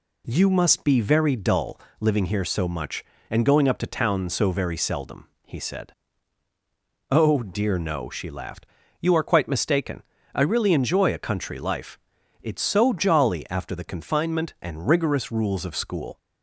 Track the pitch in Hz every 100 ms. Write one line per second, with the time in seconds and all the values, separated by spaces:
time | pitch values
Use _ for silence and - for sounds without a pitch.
0 | _ _ - 131 190 185 175 - - 131
1 | 104 156 156 123 98 90 73 - - _
2 | 107 104 90 101 90 - 90 85 76 -
3 | _ _ _ 113 117 147 139 - - -
4 | 117 98 90 - 101 90 87 82 - 76
5 | 67 50 - _ _ 78 - 67 52 _
6 | _ _ _ _ _ _ _ _ _ _
7 | _ 143 156 143 104 98 104 92 80 73
8 | 62 - 82 71 58 - _ _ _ _
9 | 175 170 - 165 - 131 - 143 - 78
10 | - _ _ - 151 233 208 156 120 185
11 | 175 80 - 98 - 67 85 73 - -
12 | _ _ _ _ 113 - - 202 254 185
13 | 196 160 123 85 - 92 - 85 90 87
14 | - 151 165 160 165 _ 87 78 92 175
15 | 165 143 - 113 107 95 87 - - 87
16 | 62 - _ _